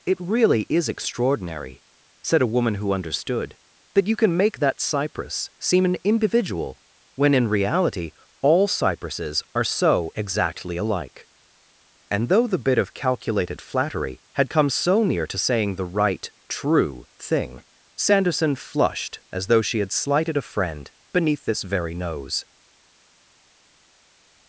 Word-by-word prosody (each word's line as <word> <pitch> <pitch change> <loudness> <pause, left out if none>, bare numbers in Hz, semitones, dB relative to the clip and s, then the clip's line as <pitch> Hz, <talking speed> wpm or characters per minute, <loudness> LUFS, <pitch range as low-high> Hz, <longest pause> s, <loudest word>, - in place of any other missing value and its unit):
"It 185 0 +1
really 180 - +3
is 170 0 +1
extraordinary," 85 - -3 0.4
said - - +3
a 120 -3 +1
Woman 120 -3 +2
who 100 -1 -1
Understood, 90 -5 -3 0.4
"that 200 -1 +4
you 225 - +2
can 215 -6 +3
make 200 +4 +2
that 140 -3 +1
cypress 145 0 -2
seem 185 0 +3
an 180 0 +1
individual, 215 - 0 0.3
when 145 +1 +4
in 125 -3 +4
reality 100 - 0 0.3
all 170 +8 +5
cypresses 75 - -1
are - - +1
so 80 -2 +2
exactly 90 -4 -2
alike." 90 - -4 0.8
And 105 +4 -1
though 230 +6 +5
the 185 -6 -2
bit 130 -2 +3
of - - -1
calculated 115 -8 -2
flattery 65 - -3
had 140 -1 +1
come 150 -3 +3
so 185 - +3
near 195 - 0
to - - -7
saying 110 -6 +1
the 95 0 -4
right, 100 +2 -1 0.2
true, 60 -3 0
thing, 65 0 -3 0.3
Sanderson 180 -7 +3
flushed - - -2
as 95 0 -4
though 115 -1 +6
she 110 +1 -1
had 100 -2 -2
slighted 150 +2 +1
a - - +2
friend 80 - -5 0.2
beneath 155 -5 +1
this 110 - -1
very 90 -4 -3
nose. 80 -6 -4
120 Hz, 140 wpm, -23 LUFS, -, 0.8 s, though